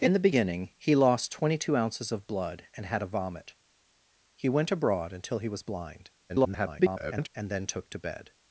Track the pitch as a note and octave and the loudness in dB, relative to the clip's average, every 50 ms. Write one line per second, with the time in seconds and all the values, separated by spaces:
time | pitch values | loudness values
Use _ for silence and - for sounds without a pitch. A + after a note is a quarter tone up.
0 | - G#3 F#3 G3 F#3 G3 D#3 B2 G#2 F2+ F2 F2 F#2 - _ _ - D#3 D3+ C#3 | 4 4 4 6 4 6 6 6 2 2 0 -4 -6 -8 _ _ 2 4 6 8
1 | C3+ B2+ B2 A#2+ - - - - D#3+ D#3 D#3+ D3+ - - D3 B2+ A2+ A2+ - - | 8 6 6 4 0 -6 -4 -2 0 0 0 0 0 0 2 2 2 0 -2 -6
2 | A#2+ - A#2 G#2 - - A2 F#2+ F#2 E2 F2 E2+ - _ _ - G#2 F2+ A2+ G#2 | -6 -4 -4 -6 -4 -4 -4 -2 -2 -4 -6 -10 -16 _ _ -12 -6 -4 -2 -4
3 | G2+ F#2 G#2 G2+ F#2 F#2 F2 E2 - - - _ _ _ _ _ _ _ _ _ | -2 -2 -4 -4 -4 -4 -8 -10 -14 -18 -20 _ _ _ _ _ _ _ _ _
4 | _ _ _ _ _ _ _ _ - C3 B2 D3 D#3 - G3+ E3 D3+ A#2 G2 F2 | _ _ _ _ _ _ _ _ -2 0 2 2 0 0 -2 0 2 2 2 0
5 | E2 E2+ F#2 F#2 - - B2+ G#2 G#2+ A2+ G#2 F#2+ - - G#2 F2+ E2+ D#2 D#2 - | -2 -6 -8 -12 -6 -4 -4 -4 -2 -4 -6 -6 -6 -8 -8 -6 -8 -10 -14 -16
6 | - - _ _ _ _ F2+ C3 C3 G#2+ G2 F#2+ G#2 F2 D2+ - F#3 F#3 F#3+ - | -20 -20 _ _ _ _ 2 2 2 2 2 -2 -4 -4 2 2 2 2 2 -2
7 | - - C3+ C#3+ D#3 - _ A#2+ G#2 F#2+ G2+ F#2+ F#2+ - - A2+ - _ - F2 | -6 -6 -4 -4 -6 -6 _ -8 -6 -4 -4 -4 -4 -4 -6 -8 -10 _ -12 -8
8 | - E2+ - - - - _ _ _ _ | -8 -8 -8 -8 -14 -18 _ _ _ _